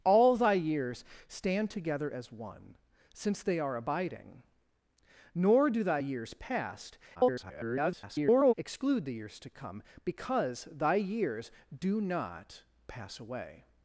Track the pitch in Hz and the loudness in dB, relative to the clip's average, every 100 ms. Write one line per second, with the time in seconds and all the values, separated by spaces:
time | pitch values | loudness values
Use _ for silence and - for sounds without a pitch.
0 | 185 208 247 240 233 196 156 151 123 120 | 8 8 8 6 4 4 2 0 -2 -6
1 | - - - - 190 190 214 208 160 143 | -14 -20 -18 -6 -2 0 -2 -4 -4 -2
2 | 147 127 117 110 107 82 98 - _ _ | -4 -6 -10 -12 -12 -12 -20 -20 _ _
3 | _ - 208 202 - 170 143 120 123 151 | _ -6 -4 -2 -2 -2 -2 -4 -2 -2
4 | 180 107 98 92 _ _ _ _ _ _ | -4 -8 -16 -20 _ _ _ _ _ _
5 | _ - - 170 185 240 294 226 185 147 | _ -20 -10 0 6 6 6 2 0 0
6 | 139 127 113 - - 247 107 104 - - | -2 -4 -6 -12 -6 -4 -4 -10 -18 -20
7 | - - 254 127 90 - 117 131 165 175 | -20 2 2 2 -8 -8 -4 0 0 -2
8 | 101 - 147 254 277 226 - - 269 262 | -8 0 4 6 6 4 -4 -4 0 0
9 | 135 113 107 - - - 110 101 - - | -2 -8 -10 -14 -18 -12 -12 -12 -16 -8
10 | - - - 254 135 120 - 143 151 196 | -8 -6 -2 0 0 -4 -12 -2 2 2
11 | 190 226 165 110 117 - _ 131 185 214 | 0 -2 -2 -2 -10 -18 _ -6 -2 0
12 | 196 175 101 85 - - _ _ - 123 | 0 -2 -4 -10 -16 -20 _ _ -16 -14
13 | 98 - 110 123 80 76 _ _ | -14 -14 -10 -10 -10 -14 _ _